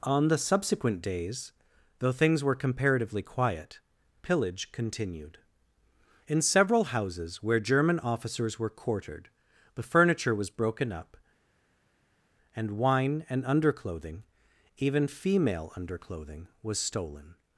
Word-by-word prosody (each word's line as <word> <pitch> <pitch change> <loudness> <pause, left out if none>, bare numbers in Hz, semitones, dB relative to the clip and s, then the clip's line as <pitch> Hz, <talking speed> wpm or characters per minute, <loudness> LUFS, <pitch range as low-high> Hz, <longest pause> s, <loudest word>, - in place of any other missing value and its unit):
On 140 +3 +3
the 160 -2 +3
subsequent 150 - +1
days, 100 +7 -6 0.5
though 125 0 +2
things 160 +3 +3
were 135 -1 +2
comparatively 130 -4 0
quiet, 110 -7 -3 0.4
pillage 90 +2 -1
continued. 100 -9 -7 0.9
In 155 +1 +2
several 195 - +5
houses 90 -2 -5
where 115 +2 +3
German 140 +10 +3
officers 115 -2 -4
were 110 -1 -2
quartered, 110 -2 -6 0.5
the - - -7
furniture 170 -6 +5
was 100 -3 -4
broken 110 +1 -2
up, 80 -3 -13 1.4
and 110 -2 -5
wine 135 +5 +2
and 130 +1 -2
underclothing 110 - -1 0.5
(even 140 +1 +1
female 140 - 0
underclothing) 85 -3 -11
was 105 -2 -3
stolen. 75 -1 -5
115 Hz, 115 wpm, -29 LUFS, 95-140 Hz, 1.4 s, several